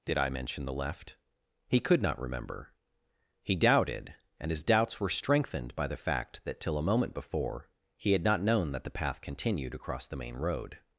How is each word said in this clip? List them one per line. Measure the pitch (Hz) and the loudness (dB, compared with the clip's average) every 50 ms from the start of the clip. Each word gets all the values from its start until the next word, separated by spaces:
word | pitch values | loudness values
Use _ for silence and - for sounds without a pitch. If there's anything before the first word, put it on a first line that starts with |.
| _ | _
"Did | - 78 | 0 0
I | 71 69 67 | 2 2 0
mention | 67 67 65 62 - - 69 | 0 -4 -4 -4 -4 -4 -4
the | 65 65 | -4 -4
left?" | 69 69 71 - - - - - _ _ _ _ _ _ _ _ _ _ | -2 -2 -4 -4 -6 -12 -18 -20 _ _ _ _ _ _ _ _ _ _
He | _ 123 123 | _ 0 0
could | - - 180 143 | 4 4 2 4
not | 104 80 62 - | 4 0 0 -2
remember. | 64 62 64 62 57 52 50 50 - - _ _ _ _ _ _ _ _ _ _ _ _ _ _ | -4 -4 -4 -4 -4 -6 -8 -10 -10 -14 _ _ _ _ _ _ _ _ _ _ _ _ _ _
He | _ - 95 | _ -2 2
doubted, | 82 110 113 135 135 92 69 57 53 52 - - _ _ _ _ _ | 4 6 6 6 4 4 2 -4 -8 -8 -12 -16 _ _ _ _ _
and | - 80 | -2 -2
his | 80 78 - | -2 0 4
doubts | - 110 110 117 - - - | 4 6 6 4 2 0 -2
were | 104 92 | 0 0
strengthened | - - - - 143 147 143 - - 67 60 60 - | 0 0 2 4 2 2 2 0 -4 -6 -6 -6 -4
by | - 76 | -4 -2
the | 67 - | -2 -4
fact | - - - 73 62 58 _ - - _ | -4 -2 -2 -2 -2 -4 _ -12 -10 _
that | - 67 - | -8 -6 -4
till | - 82 78 | -2 -2 0
a | 73 78 | 0 2
moment | 92 107 120 113 - - | 2 2 2 0 0 -4
before | 71 - - - 78 69 58 55 58 - _ _ _ _ _ _ | -10 -8 -4 -2 -2 -2 -2 -4 -8 -10 _ _ _ _ _ _
he | _ - 104 98 | _ 2 4 4
had | 90 82 | 4 4
not | 107 107 85 | 4 2 4
known | 95 107 117 107 87 76 | 4 2 4 4 2 0
that | 67 67 - | -2 -4 -6
the | - | -6
path | - - 80 71 65 - | -4 -2 -2 -2 -2 -4
continued | - - 71 - - 117 104 78 67 62 64 | -8 -8 -8 -2 -2 0 0 0 -2 -4 -6
across | - - - - 64 - | -8 -6 -6 -6 -6 -6
the | - - | -8 -6
main | 67 62 60 60 | -6 -6 -6 -6
road. | 64 73 87 82 64 53 50 - - _ _ _ | -2 -2 -2 -2 -2 -4 -8 -12 -18 _ _ _